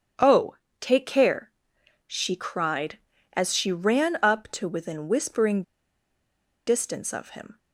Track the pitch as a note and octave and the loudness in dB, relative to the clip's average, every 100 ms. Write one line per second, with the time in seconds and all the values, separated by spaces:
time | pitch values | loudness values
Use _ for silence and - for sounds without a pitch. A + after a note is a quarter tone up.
0 | _ - C4+ G#3+ - _ _ _ - C4 | _ 2 6 6 2 _ _ _ 0 0
1 | C4 C#4 A#3 - - _ _ _ _ _ | 2 2 4 2 -10 _ _ _ _ _
2 | _ - - F#3 - F#3 D#3+ C#3+ D#3 - | _ -8 -6 -6 -6 -4 -2 -2 -6 -10
3 | _ _ _ - F#3 - G3 F3 G3 B3+ | _ _ _ -4 -2 -2 -2 -2 0 2
4 | D#4 E4+ G#3+ G#3+ - - F#3 E3+ E3 D#3 | 0 2 0 0 -6 -8 -6 -6 -6 -8
5 | D#3 A#3 - - G#3+ G3+ F3+ _ _ _ | -2 -2 -2 0 0 0 -4 _ _ _
6 | _ _ _ _ _ _ - A#3+ - - | _ _ _ _ _ _ -2 -2 -2 -8
7 | - - - - - G#3+ _ | -8 -10 -12 -18 -18 -20 _